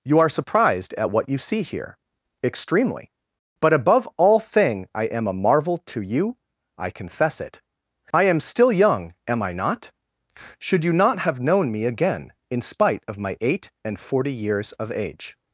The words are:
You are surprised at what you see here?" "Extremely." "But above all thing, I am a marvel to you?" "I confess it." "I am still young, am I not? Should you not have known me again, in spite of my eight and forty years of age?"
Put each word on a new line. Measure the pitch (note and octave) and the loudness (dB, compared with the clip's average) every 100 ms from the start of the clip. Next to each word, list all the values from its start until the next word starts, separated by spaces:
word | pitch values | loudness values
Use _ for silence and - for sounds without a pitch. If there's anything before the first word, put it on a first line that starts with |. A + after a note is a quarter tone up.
You | C3+ D#3 | 4 4
are | D#3+ | 4
surprised | - - G#3+ G#3 F#2 F#2 | 0 0 2 2 0 -6
at | - G#2 | -4 0
what | G#2+ - | 0 -2
you | C3+ | -6
see | - A3 | -4 -6
here?" | D#3+ F2 - - _ _ _ _ | -4 -8 -10 -16 _ _ _ _
"Extremely." | B2+ - - F3+ B3 C#2+ - _ _ _ _ _ | -4 -4 -2 0 0 -4 -12 _ _ _ _ _
"But | D#3 | 2
above | D#3 A#2 A#3+ - - | 4 4 4 2 2
all | F#3 A3 | 4 4
thing, | - G#3+ E3 G2+ F#2 - | 2 2 2 0 -8 -4
I | A2+ | -4
am | A2+ G#2+ | -2 -2
a | |
marvel | F#2+ G2+ D3 D3+ E3+ - | 0 2 2 2 -6 -6
to | A#2 | -8
you?" | F#2+ B2 G#3 B3 _ _ _ - | -4 -2 -2 -6 _ _ _ -10
"I | F#2 | -10
confess | - F2 - D#3 - | -8 -14 -2 -2 -2
it." | - - _ _ _ _ _ | -12 -14 _ _ _ _ _
"I | D#3+ | 2
am | F#3+ E3 | 4 2
still | - - B3+ | 0 2 4
young, | F#3 G#3 A#2 E2+ - - | 6 4 2 -6 -12 -4
am | A#2+ | -4
I | G2 | -4
not? | F2 A2 A#3 - _ _ _ _ - - - | -2 -4 -4 -10 _ _ _ _ -20 -20 -12
Should | - F#3 E3 | -2 0 2
you | |
not | E3+ G#3 G#3+ | 2 2 2
have | F3+ B2+ | -4 -2
known | B2+ G3 D3 | 0 0 0
me | G#2+ | -2
again, | A#2 A#2 F3+ G2 C#2 _ _ | -4 -2 -2 -2 -10 _ _
in | B2 | -6
spite | - - G#3 A2 - | -6 0 0 0 -8
of | G2+ | -8
my | G2 F#2+ | -6 -2
eight | A#2 G3 - _ | -2 -2 -8 _
and | A2 - | -10 -10
forty | - C3 C3+ | -4 -4 -4
years | B2 G#2 G2+ G#2 | -4 -4 -4 -4
of | - A2 | -10 -8
age?" | A2 F#2 - - _ _ | -6 -6 -8 -16 _ _